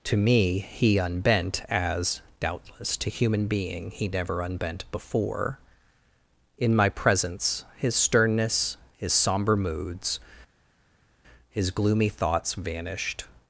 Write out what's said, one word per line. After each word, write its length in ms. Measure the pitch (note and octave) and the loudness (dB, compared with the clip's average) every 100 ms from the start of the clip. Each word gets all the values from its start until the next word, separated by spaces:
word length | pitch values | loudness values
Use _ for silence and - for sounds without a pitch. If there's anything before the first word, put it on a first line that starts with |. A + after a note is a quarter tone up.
To 120 | - G#2+ | 0 2
me 480 | G#2+ A#2+ F#2 F#2 - | 4 4 4 0 -4
he 280 | - A2+ G2+ | 2 4 4
unbent 640 | F2 F2 A2 G#2 F2+ - - | 2 0 2 2 0 -6 -4
as, 520 | G2+ F2 F2 F2 - - - | -2 0 -2 -4 -6 -12 -6
doubtless, 580 | E2 F2 - - - - | -6 -6 -12 -12 -8 -4
to 120 | - | -4
human 380 | - A#2 G#2+ G#2 | 0 0 2 0
being 440 | G#2+ F#2 F2 F2+ | -2 -2 -6 -10
he 160 | - G#2 | -6 -4
never 340 | F#2+ F2 F2 | -2 -2 -4
unbent 440 | F2 F#2 E2 E2+ - | -4 -4 -6 -6 -8
before; 680 | F2 - A#2 G#2 G2+ G2+ C#3 - _ _ _ _ _ _ _ _ _ | -10 -2 -2 -2 -2 -4 -6 -16 _ _ _ _ _ _ _ _ _
in 180 | A#2+ | 2
my 140 | A2+ G2+ | 4 4
presence 760 | - A#2+ F#2+ F2 F2+ - - - | 4 2 2 0 -4 -4 -6 -10
his 200 | - B2 | -4 -2
sternness, 800 | - - A#2+ A2+ A2 A2+ - - - - | 2 4 4 4 2 0 -2 -4 -6 -20
his 180 | _ F#2 | _ -2
somber 420 | - - F#2+ G2+ | 0 0 0 2
moods, 640 | G#2 F#2 D#2+ F2+ F2 - - - - - _ _ _ _ _ _ _ - - _ | 2 0 -4 -6 -6 -6 -8 -10 -20 -20 _ _ _ _ _ _ _ -20 -20 _
his 180 | A2 F#2 | -2 -2
gloomy 400 | F#2 G#2 G#2+ G#2+ | 2 2 4 2
thoughts 460 | - D#2+ E2 - | 0 0 0 -2
vanished. 680 | - E2+ E2 F2 F2+ - - - - | -6 -6 -6 -8 -6 -6 -8 -14 -20